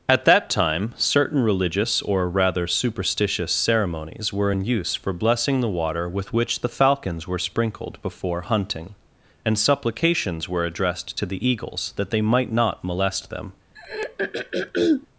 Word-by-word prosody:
At - - +5
that - - +7
time 95 +9 +1
certain 145 -1 +3
religious 100 0 +1
or 95 -3 0
rather 95 -1 +1
superstitious 95 -2 0
ceremonies 85 +1 0
were 100 0 +1
in 95 -1 -1
use 110 -5 0
for 95 - -4
blessing 120 +7 +1
the 120 -3 0
water 85 -1 -2
with 95 +4 -6
which 120 +1 +1
the 120 - -2
falcons 125 - +1
were 90 0 -2
sprinkled 100 +5 -3
before 90 -1 -4
hunting, 100 -2 -3 0.5
and 110 -1 +2
supplications 115 - +1
were 85 -1 -1
addressed 90 +1 -3
to 105 - -1
the 95 +6 -5
eagles 125 -4 -2
that 100 -1 -4
they 110 -1 +2
might 120 +2 +2
not 115 -5 +1
molest 95 +2 -2
them. - - -9
100 Hz, 145 wpm, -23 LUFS, 90-115 Hz, 0.5 s, that